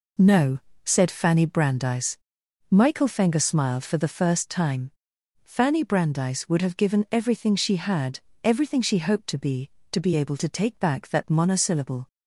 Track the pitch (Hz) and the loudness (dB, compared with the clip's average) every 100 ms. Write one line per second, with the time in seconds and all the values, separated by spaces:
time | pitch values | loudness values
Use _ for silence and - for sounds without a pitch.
0 | _ - 190 196 139 135 - - - - | _ 4 6 6 2 -2 -10 -14 -2 2
1 | 180 - 175 165 160 170 147 127 127 123 | 2 2 2 4 2 2 0 0 -4 -4
2 | - - _ _ _ _ _ 190 269 - | -6 -10 _ _ _ _ _ 4 4 2
3 | 277 - 185 156 - 160 135 127 - 160 | -2 2 0 2 0 0 0 -2 -4 -4
4 | 156 - 175 170 - - 160 131 131 _ | -4 -2 -2 -2 -4 -4 -2 -2 -8 _
5 | _ _ _ _ _ - 254 320 294 196 | _ _ _ _ _ 0 2 2 0 0
6 | 160 139 131 131 - 170 185 175 202 208 | 0 -2 -4 -6 -2 -2 -2 -2 0 0
7 | 208 233 226 220 220 196 - 185 180 180 | 0 -2 -2 -2 0 -2 0 -2 -2 -2
8 | 131 131 _ - 214 233 302 277 214 196 | -4 -8 _ -4 -2 0 0 -2 0 -2
9 | 160 214 - 143 147 131 135 - _ 190 | 0 -2 -4 -6 -4 -4 -8 -16 _ -2
10 | 180 160 143 143 160 - 214 _ 170 135 | 0 0 -2 -4 -4 -2 -4 _ -2 -2
11 | - 156 - 160 175 185 - 156 135 127 | -2 -2 0 0 2 0 0 -2 -4 -8
12 | 127 _ | -10 _